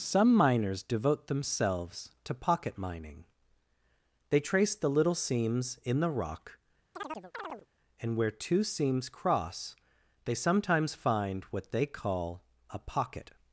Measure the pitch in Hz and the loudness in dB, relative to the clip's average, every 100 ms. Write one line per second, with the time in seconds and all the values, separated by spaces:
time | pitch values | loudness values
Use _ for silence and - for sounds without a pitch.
0 | - 185 233 233 143 120 101 95 - 113 | 2 4 6 8 6 4 2 -2 -2 0
1 | 131 151 - 139 135 - 107 90 87 - | 2 0 -2 -4 -2 0 0 0 -4 -10
2 | - _ - 131 - 170 - - 92 85 | -16 _ -10 -4 0 0 -2 -6 -8 -8
3 | 78 73 - _ _ _ _ _ _ _ | -12 -16 -20 _ _ _ _ _ _ _
4 | _ _ _ 147 - 190 202 - 147 143 | _ _ _ 0 2 2 2 2 2 4
5 | 160 170 - 120 113 123 127 - 123 131 | 2 0 -2 0 0 0 -4 -8 -2 0
6 | 170 135 80 80 - - _ _ _ - | 0 -2 -4 -6 -14 -20 _ _ _ -14
7 | 277 226 180 480 392 240 - _ _ _ | -10 -10 -12 -12 -12 -12 -16 _ _ _
8 | 117 113 110 - - 180 214 - 139 131 | -4 0 -2 -2 0 0 0 -2 0 0
9 | 127 - 185 131 85 - - - _ _ | -4 -4 0 0 -2 -10 -14 -18 _ _
10 | _ _ - 120 170 196 196 160 156 - | _ _ -6 -2 2 2 2 0 0 -2
11 | 131 110 98 95 - 101 - 113 143 - | 0 0 0 -4 -6 -8 -4 -2 -2 -4
12 | 104 92 85 87 _ _ _ 107 - 143 | -4 -2 -4 -8 _ _ _ -14 -6 -4
13 | 123 - - _ _ | -4 -8 -16 _ _